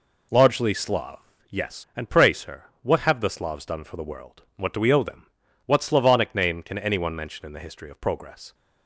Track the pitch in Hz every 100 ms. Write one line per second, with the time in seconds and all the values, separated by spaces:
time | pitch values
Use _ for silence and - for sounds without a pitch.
0 | _ _ _ 117 131 - 117 98 - 92
1 | 65 - _ _ _ 95 76 - - -
2 | 120 165 123 76 - 69 - _ 117 156
3 | - 131 101 - 85 76 - 80 78 85
4 | 76 65 64 _ _ - 92 107 113 143
5 | 107 - _ _ _ _ - 139 - 151
6 | 127 123 110 101 90 85 - 98 104 101
7 | 85 80 78 - 78 76 80 - 76 69
8 | - 78 71 - - _ _ _